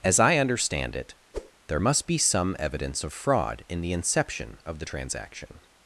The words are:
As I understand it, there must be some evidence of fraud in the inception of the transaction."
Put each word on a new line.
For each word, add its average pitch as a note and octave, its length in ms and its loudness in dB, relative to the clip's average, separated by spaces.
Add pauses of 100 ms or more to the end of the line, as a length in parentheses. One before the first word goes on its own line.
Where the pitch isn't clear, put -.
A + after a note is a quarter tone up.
As F#2 160 4
I C#3 180 8
understand A2+ 580 0
it, - 200 -8 (520)
there D2+ 120 2
must A#2+ 280 2
be E3+ 120 0
some F#2 400 2
evidence C#2 460 -4
of D#2 80 -6
fraud D2+ 560 0
in E2+ 140 -4
the E2+ 100 -2
inception F2 720 -2
of D#2+ 140 -8
the D#2 80 -8
transaction." - 760 -10 (260)